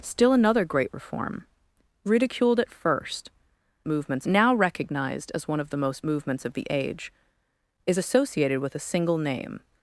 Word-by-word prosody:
Still 245 +2 +4
another 225 -4 +5
great 140 -5 0
reform, - - -8 0.6
ridiculed 240 +2 +3
at 240 - 0
first, - - -2 0.6
movements 145 -3 -3
now 210 +8 +6
recognized 150 - -1
as 165 -2 -5
one 155 0 -1
of 145 0 -5
the 140 0 -3
most 135 +2 -3
movements 145 -4 -3
of 120 - -5
the - - -7
age 140 -2 -3 0.8
is 180 +1 +2
associated 165 - +2
with 140 +1 -5
a - - -5
single 170 -1 0
name. 140 -5 -5
155 Hz, 155 wpm, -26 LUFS, 140-215 Hz, 0.8 s, now